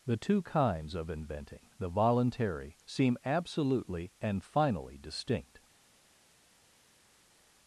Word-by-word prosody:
The 115 -2 +2
two 200 - +3
kinds 120 - +1
of 80 +1 -5
inventing, 75 -3 -10
the 95 - -4
voluntary 110 - +2
seem 130 -3 +3
absolutely 130 - 0
and 100 -3 -2
finally 95 - +1
distinct. 70 - -5
110 Hz, 95 wpm, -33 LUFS, 80-130 Hz, -, two